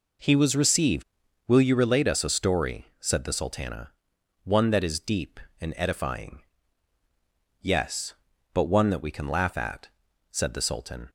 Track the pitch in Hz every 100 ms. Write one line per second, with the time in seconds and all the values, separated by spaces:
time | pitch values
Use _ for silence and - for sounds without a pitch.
0 | _ _ - 143 147 139 139 - 151 73
1 | - _ _ _ - 127 131 123 120 127
2 | 131 69 - - 98 90 67 55 - _
3 | - 78 - - 64 - 65 57 60 _
4 | _ _ _ _ 90 107 113 104 90 76
5 | - 101 73 - - _ 82 76 87 -
6 | 73 58 52 - _ _ _ _ _ _
7 | _ _ _ _ _ _ 98 87 - -
8 | - - _ _ _ 90 78 101 107 87
9 | 78 - 71 80 92 - 55 - - _
10 | _ _ _ - 76 62 - 58 - 64
11 | 60